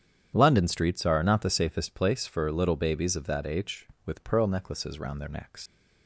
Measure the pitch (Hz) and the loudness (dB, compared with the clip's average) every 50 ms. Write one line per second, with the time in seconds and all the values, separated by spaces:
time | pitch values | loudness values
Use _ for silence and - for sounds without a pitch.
0 | _ _ _ _ _ _ - 107 131 156 143 104 87 85 - - 85 85 87 - | _ _ _ _ _ _ 4 6 6 8 8 6 4 2 0 0 0 0 0 0
1 | - 87 80 78 80 101 107 104 - 92 - - 87 82 - - 85 - _ - | 0 2 2 4 4 4 2 2 2 -2 0 0 0 0 0 -4 -6 -6 _ 0
2 | 95 95 127 - - - - 82 78 78 78 82 90 87 82 73 85 80 80 76 | 0 0 0 -2 -6 -6 -4 -2 -2 -2 0 0 0 0 0 0 0 -2 0 -2
3 | 95 90 - 80 69 - 78 71 71 73 78 87 101 - - - - - - _ | -2 -4 -4 -4 -4 -4 -4 -4 -4 -4 -4 -4 -4 -6 -12 -14 -16 -20 -20 _
4 | _ - - - _ - - 113 113 101 92 92 - - - - - 73 69 73 | _ -10 -10 -8 _ -2 0 0 2 2 -2 -4 -6 -8 -12 -10 -8 -10 -8 -8
5 | - 65 73 71 73 73 71 - - _ - - - - _ _ _ _ _ _ | -8 -8 -8 -8 -8 -8 -10 -10 -12 _ -20 -20 -20 -20 _ _ _ _ _ _
6 | _ | _